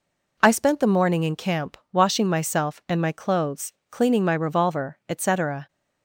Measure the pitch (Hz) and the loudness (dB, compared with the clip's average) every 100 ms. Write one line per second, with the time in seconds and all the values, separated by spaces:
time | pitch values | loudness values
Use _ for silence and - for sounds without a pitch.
0 | _ _ _ _ 208 233 269 294 226 185 | _ _ _ _ 2 4 0 2 2 4
1 | 180 170 160 156 190 165 143 - _ 180 | 2 2 -2 -4 -4 -4 -6 -14 _ 2
2 | 190 - 196 165 160 165 151 - - 170 | 2 2 0 0 0 -2 -2 -8 -4 -2
3 | 165 - - 185 147 139 - _ _ - | -2 -4 -2 0 -2 -6 -12 _ _ -2
4 | 247 233 180 160 160 170 175 156 135 - | 2 2 2 0 0 0 0 -2 -8 -12
5 | - 165 - 185 156 139 143 _ _ _ | -12 -4 -2 0 -2 -6 -12 _ _ _